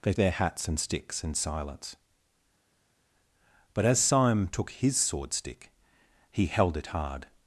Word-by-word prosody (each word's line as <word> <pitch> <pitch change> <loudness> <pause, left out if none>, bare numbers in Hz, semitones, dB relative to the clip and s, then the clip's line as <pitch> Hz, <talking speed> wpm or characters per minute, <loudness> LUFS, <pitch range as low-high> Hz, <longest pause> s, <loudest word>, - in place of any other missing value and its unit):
They 100 - +2
their 95 -3 +3
hats - - -2
and 80 - -2
sticks - - -4
in 80 -2 -5
silence; 75 -2 -4 1.8
but 105 - 0
as 125 +2 +6
Syme 120 - +5
took 90 - -5
his 130 +1 0
sword 70 - +1
stick, - - -5 0.6
he - - +1
held 90 -4 +2
it 75 - -7
hard. 70 -3 -7
90 Hz, 145 wpm, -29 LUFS, 75-120 Hz, 1.8 s, as